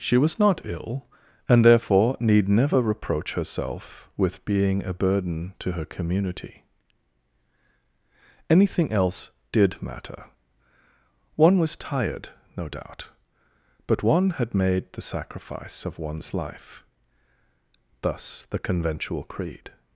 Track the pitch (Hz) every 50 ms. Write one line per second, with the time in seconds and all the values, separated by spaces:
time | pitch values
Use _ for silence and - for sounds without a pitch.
0 | - - 123 123 143 160 - - 208 208 185 - - - 87 - - 95 120 135
1 | _ _ _ _ _ _ _ _ _ - 123 120 113 117 117 117 - - 104 95
2 | 107 120 135 - 123 110 104 107 95 98 101 110 131 147 147 131 120 110 107 -
3 | - - 80 76 78 - - 90 78 - - - 69 64 65 - - - - -
4 | - _ _ - 98 87 - - _ - 101 98 98 98 95 98 - 95 90 -
5 | 95 92 98 101 90 87 82 80 85 92 - _ - 92 87 90 78 - - -
6 | 85 85 90 98 98 92 87 - - - - - _ _ _ _ _ _ _ _
7 | _ _ _ _ _ _ _ _ _ _ _ _ _ _ _ _ _ _ _ _
8 | _ _ _ _ _ _ _ _ _ _ 165 180 202 190 - - 160 - 110 101
9 | 95 90 90 - - - _ _ _ _ - 110 101 92 - - - 67 62 -
10 | - - - - - - _ _ _ _ _ _ _ _ _ _ _ _ _ _
11 | _ _ _ _ _ _ _ - 151 170 196 185 165 156 - - - - 143 135
12 | 113 82 67 - - - - _ _ _ _ - 85 76 - - - - - -
13 | - - _ _ _ _ _ _ _ _ _ _ _ _ _ _ _ - 117 -
14 | - 107 139 175 190 196 170 - 120 120 - 98 95 95 92 92 - _ - -
15 | - - - 80 78 _ - 87 - - 78 - - - - - - 92 80 -
16 | 80 76 78 78 - - - 90 78 - - - - - - - _ _ _ _
17 | _ _ _ _ _ _ _ _ _ _ _ _ _ _ _ _ _ _ _ _
18 | - 87 78 - - - - - - _ - - - - 92 87 80 80 78 76
19 | - - 85 73 - _ - - 92 85 - - _ - _ _ _ _ _